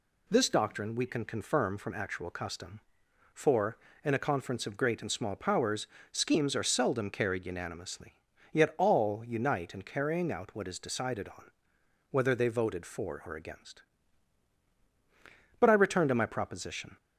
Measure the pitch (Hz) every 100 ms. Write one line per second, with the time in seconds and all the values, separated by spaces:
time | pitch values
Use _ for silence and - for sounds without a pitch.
0 | _ _ _ 214 247 151 107 - 104 117
1 | 127 120 107 113 - 156 101 104 - 95
2 | 98 - 87 - 104 - 90 101 _ _
3 | _ _ _ - 151 120 104 - - -
4 | 147 139 - 139 - 120 117 101 127 110
5 | 107 - 110 95 - 202 110 107 - -
6 | - - - 165 143 123 98 - 247 120
7 | 101 - 104 92 90 90 87 85 - -
8 | - _ _ _ - 156 156 - 190 165
9 | 107 104 117 113 135 107 85 101 - 143
10 | 147 170 175 87 92 110 92 87 - -
11 | 127 113 85 - - _ _ _ _ _
12 | _ 135 127 120 120 113 113 90 - -
13 | 95 73 90 80 82 78 - - _ _
14 | _ _ _ _ _ _ _ _ _ _
15 | _ _ - - _ _ 240 214 196 190
16 | 147 120 107 - 98 95 85 - - -
17 | _